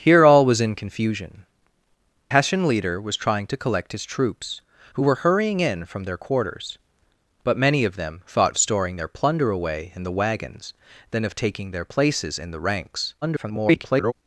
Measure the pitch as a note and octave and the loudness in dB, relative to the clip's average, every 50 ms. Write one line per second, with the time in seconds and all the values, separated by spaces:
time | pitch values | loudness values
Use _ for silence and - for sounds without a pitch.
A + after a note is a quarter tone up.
0 | - D#3 E3+ E3+ D#3+ D3 D3 C#3+ C#3 B2+ A#2+ A2 A#2 A2 G#2 - G#2+ G2 - - | 6 8 8 8 10 10 10 8 8 6 4 2 2 -2 -2 -6 -8 -10 -4 -2
1 | A2 A2 G#2+ G2+ F2+ D#2+ E2+ G2 F2+ _ _ _ _ _ _ _ _ _ _ _ | -2 -2 -2 -4 -8 -12 -16 -20 -20 _ _ _ _ _ _ _ _ _ _ _
2 | _ _ _ _ _ _ C3+ C#3 C#3+ - F#3+ F#3+ F#3 D#3 A#2+ G#2+ F2+ F2+ E2+ F#2+ | _ _ _ _ _ _ 2 2 2 2 -2 0 2 2 2 2 0 -2 -4 -4
3 | G#2 G#2+ G2+ - - A#2 G#2+ G#2 G2+ - - - - C3 G#2+ F2+ - _ - G#2+ | -6 -8 -8 -4 -2 -2 -2 -2 -4 -6 -8 -4 -2 -2 -2 -2 -2 _ -10 -10
4 | - - - - C3+ A2 F2+ _ - - - - _ _ _ _ - - _ - | -10 -8 -2 -2 0 -2 -2 _ -12 -12 -12 -14 _ _ _ _ -20 -10 _ 0
5 | C#3 C#3 C3 - - E3+ F#3 G3+ G#3+ G#3+ G#3 F3+ F3 C#3+ G2 F2 E2+ - - G2+ | 2 2 0 2 2 2 2 2 0 -2 0 0 0 0 -2 -4 -8 -8 -8 -8
6 | F#2 F#2+ F2+ - - - C#3 B2+ A2 E2+ - - - - - _ _ _ _ _ | -6 -6 -8 -8 -4 -2 0 0 0 -2 -6 -10 -14 -16 -16 _ _ _ _ _
7 | _ _ _ _ _ _ _ _ _ B2 A2+ A#2+ C3+ C#3+ D3 C#3+ A#2 G2 F#2 G2 | _ _ _ _ _ _ _ _ _ -2 0 2 2 2 2 2 0 -2 -2 -6
8 | E2 D#2 D#2+ F#2 _ - - A2+ G2 - - - - - A2+ G2+ F#2 F2+ F2+ F2 | -8 -8 -10 -12 _ -4 2 2 2 2 2 0 0 0 0 0 0 -2 -4 -6
9 | D#2+ - _ - - C#3 E3 E3 C#3+ A2+ G2 F#2 E2+ D#2+ D#2 D#2 D#2+ F2+ - F2+ | -8 -10 _ -2 0 0 2 2 0 0 0 -2 -2 -4 -4 -4 -8 -10 -12 -8
10 | F2+ F2+ F2+ F#2+ G2+ A2 A2 G2+ - C2 - - - - - _ _ - - - | -8 -4 -2 0 0 0 -2 -4 -6 -12 -12 -16 -18 -18 -20 _ _ -20 -20 -20
11 | - _ - A2+ A2 G#2 - - B2 G#2+ - - G2+ F#2+ F#2 F2 E2+ _ - C#3 | -14 _ -4 -4 -4 -4 -4 -2 -4 -4 -4 -4 -10 -8 -8 -8 -8 _ 0 2
12 | C#3+ D3+ C#3+ - - D#2 C#2+ D2 D2+ F2 E2 D#2 D#2+ F#2+ G#2 F#2 - - - - | 2 2 0 -2 -6 -6 -8 -8 -10 -10 -10 -4 -4 -2 -4 -4 -6 -8 -8 -8
13 | - - - _ D3+ E3 D#3+ D3 - G#2+ G#2+ A2 G#2+ G#2+ D#3+ - - - C3 C#3 | -8 -8 -8 _ -6 -6 -4 -6 -6 -6 -6 -2 2 2 2 2 2 -2 -2 0
14 | F3+ A3 - _ _ | 0 -2 -4 _ _